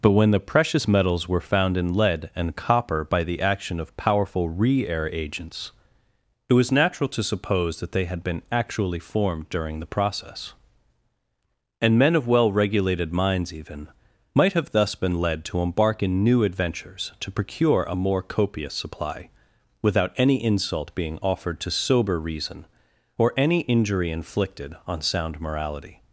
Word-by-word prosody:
But 110 - +7
when 105 +1 +6
the 100 - +4
precious 155 - +2
metals 90 -4 +2
were 90 -1 +1
found 95 -2 +1
in 90 -1 -1
lead 90 -6 +1
and 85 -2 -4
copper 120 -10 +1
by 85 +3 0
the 85 +1 -5
action 95 -3 -1
of 80 - -9
powerful 100 -5 +1
re 120 +10 +1
air 80 -2 -2
agents, 80 +1 -7 0.8
it - - +6
was 125 0 +5
natural 150 +1 +3
to 115 -5 -3
suppose 90 -5 -2
that 85 - -8
they 95 -1 0
had 90 -1 -7
been 85 -2 -4
actually 105 -7 -1
formed 85 -2 -3
during 80 -3 -5
the 80 - -8
process; 100 +3 -4 1.3
and 115 0 +5
men 150 +6 +6
of 145 -7 +1
well 120 -2 +5
regulated 95 -5 +1
minds 90 -1 0
even 75 -1 -13 0.5
might 195 - +5
have 170 -4 -1
thus 105 -1 +2
been 90 -4 -2
led 80 -2 -1
to 90 - -3
embark 110 +6 +1
in 95 -1 0
new 120 +1 +5
adventures 90 -4 -4
to - - -6
procure - - +1
a 90 - -5
more 95 +1 0
copious 95 -7 -3
supply, - - -7 0.5
without 100 -4 +2
any 130 0 +4
insult 105 -4 -1
being 80 -3 -5
offered 95 -1 -3
to - - -5
sober 105 -10 +2
reason, 80 -2 -7 0.5
or 115 +1 +3
any 155 +6 +3
injury 105 - +1
inflicted 95 +4 -5
on 85 -3 -4
sound 80 0 -2
morality. 75 -2 -7
95 Hz, 165 wpm, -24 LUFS, 85-110 Hz, 1.3 s, But